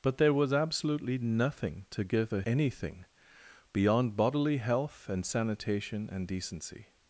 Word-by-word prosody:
But 130 -1 0
there 150 0 +7
was 140 -1 +3
absolutely 150 -3 +1
nothing 115 - -1
to 105 - -3
give 110 +4 0
a 100 - 0
anything 115 -7 -1 0.7
beyond 105 +2 +3
bodily 145 +7 +3
health 125 +3 -2
and 95 -2 -3
sanitation 105 0 -2
and 95 -2 -5
decency. 95 -3 -7
115 Hz, 135 wpm, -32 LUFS, 100-140 Hz, 0.7 s, there